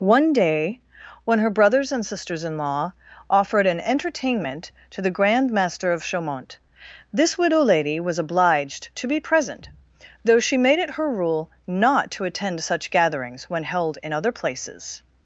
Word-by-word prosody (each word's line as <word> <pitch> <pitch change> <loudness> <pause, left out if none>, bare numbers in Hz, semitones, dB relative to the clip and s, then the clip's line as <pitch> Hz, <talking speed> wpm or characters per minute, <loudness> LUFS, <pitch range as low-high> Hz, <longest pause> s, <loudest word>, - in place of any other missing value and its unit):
One 265 +11 +5
day 165 - +1 0.5
when 230 0 +3
her 225 +1 +2
brothers 215 +7 +4
and 255 -5 -2
sisters 180 -5 -7
in 160 -2 -5
law 145 +4 -3 0.4
offered 200 0 +3
an 175 -2 +1
entertainment 245 - -3 0.2
to - - -13
the 190 - +1
Grand 220 +7 +2
Master 185 -3 0
of 170 -2 -2
Chaumont, 150 -7 -6 0.6
this 320 +2 +2
widow 335 -3 +4
lady 155 - +3
was 175 0 -3
obliged 170 -4 +1
to 250 - -6
be 300 +4 0
present, 320 0 -1 0.5
though 230 +1 +6
she 265 +3 +1
made 265 +5 +5
it 355 -3 -1
her 310 0 -3
rule 165 - -2 0.2
not 230 +10 +2
to 200 - -7
attend 180 -2 -4
such 170 -2 -3
gatherings 135 -6 0
when 170 -2 -4
held 160 -1 -3
in 155 - -9
other 155 +11 -1
places. 130 - -8
190 Hz, 165 wpm, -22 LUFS, 165-250 Hz, 0.6 s, though